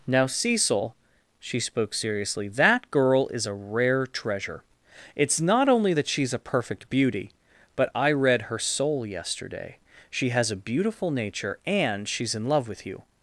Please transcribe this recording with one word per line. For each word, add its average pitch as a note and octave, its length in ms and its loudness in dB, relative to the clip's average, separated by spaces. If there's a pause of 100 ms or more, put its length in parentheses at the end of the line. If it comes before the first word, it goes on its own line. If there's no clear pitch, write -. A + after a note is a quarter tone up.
Now, C3 200 4
Cecil,' B2+ 680 0 (440)
she - 200 -6
spoke - 340 -2
seriously, G#2 540 -4
'that D#3+ 440 2
girl C3 380 4
is A2 160 -4
a G#2 80 -4
rare B2 540 0
treasure. G2 560 -6 (520)
It's - 260 2
not A#3 280 4
only A3 240 4
that D3+ 160 0
she's C3 260 0
a A#2+ 60 -4
perfect - 500 -4
beauty, A#2+ 460 2 (400)
but C3 200 2
I C#3 160 4
read C3 320 4
her A2+ 160 -6
soul C#3 460 -2
yesterday. F2+ 760 -10 (300)
She - 200 -2
has A#2 220 2
a G#2 40 -2
beautiful E3+ 560 -2
nature, G#2+ 540 -4
and B2 420 -2
she's A#2 280 -4
in A2 100 -4
love C3+ 220 0
with - 180 -12
you. B2+ 180 -10 (200)